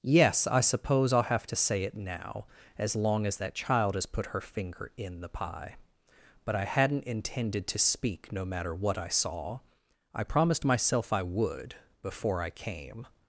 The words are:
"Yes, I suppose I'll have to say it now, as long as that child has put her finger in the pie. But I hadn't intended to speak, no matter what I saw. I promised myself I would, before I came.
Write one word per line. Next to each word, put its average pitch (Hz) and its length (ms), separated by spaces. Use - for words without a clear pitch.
"Yes, 139 440
I 127 140
suppose 131 520
I'll 120 100
have 117 240
to - 80
say 101 280
it 95 120
now, 98 500
as 104 180
long 107 300
as 101 120
that 95 160
child 107 420
has 92 100
put - 220
her - 140
finger - 560
in 90 240
the 87 80
pie. - 460
But 107 120
I 98 100
hadn't 139 380
intended 110 640
to - 100
speak, - 540
no 95 120
matter 90 300
what 95 240
I 85 120
saw. 85 500
I 104 100
promised 165 420
myself 123 480
I 98 100
would, 90 540
before 95 400
I 85 80
came. 80 560